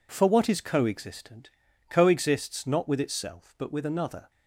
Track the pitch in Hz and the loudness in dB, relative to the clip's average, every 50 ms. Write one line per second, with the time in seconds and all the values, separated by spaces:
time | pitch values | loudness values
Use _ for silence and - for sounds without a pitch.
0 | _ _ - - 196 196 208 233 220 - 175 - - - - 147 123 110 101 - | _ _ 0 2 4 6 6 4 4 2 -2 -2 -4 -2 0 2 2 0 -2 -4
1 | - 98 - - - - 110 110 123 - _ _ _ _ _ _ _ _ - 170 | -12 -16 -16 -16 -18 -20 -20 -20 -20 -20 _ _ _ _ _ _ _ _ 4 6
2 | 175 185 175 147 - 151 143 127 - - - - - 135 135 165 - - 143 131 | 6 6 6 4 2 0 0 0 -2 -10 -12 -8 -4 -2 -2 -2 0 -2 -2 -2
3 | 143 - - - - - 85 87 _ _ _ _ 135 - 147 147 147 151 156 170 | -2 -4 -6 -8 -8 -10 -12 -14 _ _ _ _ -8 -6 -6 -4 -4 -4 -4 -4
4 | 165 131 - 85 - _ _ _ _ | -4 -6 -8 -12 -16 _ _ _ _